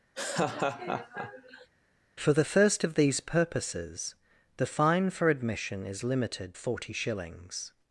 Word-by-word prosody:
For 150 - +5
the 155 0 +4
first 205 +5 +5
of 160 - 0
these 145 -2 +4
purposes, 105 - -2 0.4
the - - 0
fine 170 +5 +3
for 170 -3 +3
admission 110 -7 -3
is 95 +2 -7
limited 115 -8 -3
forty 115 0 -5
shillings. 90 -5 -5
125 Hz, 105 wpm, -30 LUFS, 95-160 Hz, 0.4 s, For